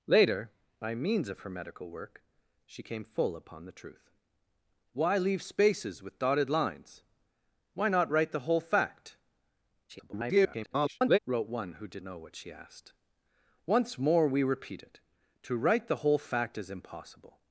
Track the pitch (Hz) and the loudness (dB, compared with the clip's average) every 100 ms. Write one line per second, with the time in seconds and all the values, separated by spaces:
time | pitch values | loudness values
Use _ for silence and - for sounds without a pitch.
0 | - 196 160 98 113 _ _ _ 110 117 | 4 6 6 2 -6 _ _ _ -6 -4
1 | 160 226 107 92 101 92 82 - 87 85 | 0 -2 -2 -8 -10 -10 -10 -12 -12 -10
2 | 101 - _ _ _ _ _ - - 113 | -12 -16 _ _ _ _ _ -16 -10 -10
3 | 107 - 123 82 - 80 87 - 80 - | -6 -2 -2 -2 -14 -16 -16 -14 -16 -18
4 | _ _ _ _ _ _ _ _ _ 127 | _ _ _ _ _ _ _ _ _ -2
5 | 165 196 185 190 - - 208 190 110 87 | 0 2 2 -2 -4 4 4 4 -6 -8
6 | 95 _ 131 139 135 156 123 71 - - | -14 _ 2 2 2 0 0 -4 -18 -20
7 | _ _ _ _ _ _ _ - 208 185 | _ _ _ _ _ _ _ -2 0 2
8 | 156 151 160 151 127 165 - 202 107 - | 2 2 2 -2 0 0 2 2 2 -4
9 | - - _ _ _ _ _ _ _ - | -20 -20 _ _ _ _ _ _ _ -20
10 | - 101 120 196 190 113 107 143 151 - | -10 -6 2 4 4 0 -4 -2 -2 0
11 | 254 196 - 120 107 117 95 80 104 98 | 4 4 2 -2 -2 -4 -6 -8 -12 -10
12 | 95 90 80 - 87 78 - - - _ | -10 -12 -12 -14 -14 -16 -18 -20 -20 _
13 | _ _ _ _ _ _ - 226 247 - | _ _ _ _ _ _ 0 2 2 -2
14 | 139 170 151 139 135 131 - 95 - - | 2 4 4 2 2 0 -6 -12 -14 -20
15 | _ _ _ _ - 123 139 233 240 139 | _ _ _ _ -6 0 2 2 0 0
16 | 151 147 - 120 117 - 92 95 - 82 | 2 2 0 -4 -2 -6 -8 -10 -10 -14
17 | - - - _ _ | -14 -20 -20 _ _